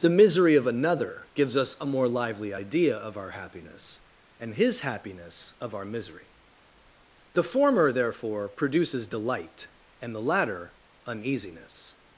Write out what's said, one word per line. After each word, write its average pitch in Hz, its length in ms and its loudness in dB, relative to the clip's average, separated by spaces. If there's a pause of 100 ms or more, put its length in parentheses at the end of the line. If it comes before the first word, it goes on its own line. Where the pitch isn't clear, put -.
The 170 160 6
misery 185 380 8
of 131 100 4
another 123 680 0
gives 135 200 0
us 131 240 0
a 156 60 -8
more 131 220 0
lively 110 480 -4
idea 113 420 0
of 104 220 -10
our 95 140 -10
happiness, - 680 -14 (380)
and 117 160 -10
his 220 240 2
happiness 95 800 -8
of 110 160 -10
our 98 100 -8
misery. 101 440 -10 (1040)
The 175 100 2
former, 247 480 4
therefore, 110 560 -2
produces 135 600 0
delight; 117 580 -6 (340)
and 117 140 -8
the 107 80 -6
latter 117 540 -2 (280)
uneasiness. 110 920 -8 (200)